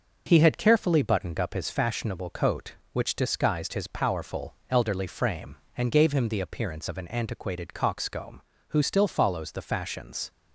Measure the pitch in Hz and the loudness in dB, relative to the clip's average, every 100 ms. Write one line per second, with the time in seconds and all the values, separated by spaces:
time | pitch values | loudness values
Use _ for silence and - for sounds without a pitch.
0 | _ _ - 170 160 - 208 226 180 165 | _ _ 4 8 8 6 4 4 4 2
1 | 113 98 90 80 90 95 - - 120 - | 4 0 0 -4 -2 -4 -4 -2 -2 -2
2 | 113 90 87 - 131 80 - - _ 123 | -4 -4 -6 0 0 0 -8 -20 _ -4
3 | 120 - 127 - 120 85 - 107 92 - | -2 -2 -4 0 0 0 -4 -6 -6 -2
4 | 127 90 - 76 62 _ _ 127 113 95 | 0 0 -4 -6 -8 _ _ 0 2 -2
5 | 95 - 117 82 82 - _ - 123 151 | -4 -2 -2 -2 -10 -16 _ -4 2 4
6 | 156 139 117 104 90 - 104 80 - 92 | 4 4 0 0 -4 -4 -4 -4 -6 -6
7 | 90 120 113 117 107 87 85 - 117 - | -6 -4 -4 -6 -6 -6 -8 -2 -2 -2
8 | - - - - _ _ _ 151 139 196 | -6 -6 -8 -14 _ _ _ 0 2 2
9 | 202 - 113 85 78 - - 101 87 - | 2 2 2 0 -6 -8 -4 -6 -4 -10
10 | 57 - - _ _ | -10 -10 -12 _ _